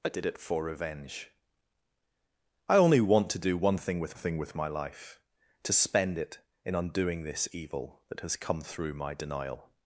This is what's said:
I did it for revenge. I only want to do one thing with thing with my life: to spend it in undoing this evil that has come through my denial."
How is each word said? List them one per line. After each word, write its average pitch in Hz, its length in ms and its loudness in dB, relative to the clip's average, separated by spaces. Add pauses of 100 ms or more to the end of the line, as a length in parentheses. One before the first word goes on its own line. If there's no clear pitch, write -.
I 82 60 -2
did 87 160 -4
it 87 140 -2
for 80 240 -2
revenge. 78 640 -8 (1400)
I 196 80 8
only 165 240 8
want 104 300 6
to 92 80 -4
do 90 180 2
one 98 180 4
thing 90 240 -2
with 80 160 -4
thing 82 260 -4
with 76 180 -6
my 76 140 -4
life: 73 520 -8 (440)
to 101 100 -2
spend 95 460 2
it - 180 -6 (260)
in 92 120 -2
undoing 87 480 -2
this 76 300 -6
evil 73 560 -8
that - 100 -10
has - 180 -6
come 82 240 -4
through 78 320 -6
my 73 220 -6
denial." 69 560 -8 (160)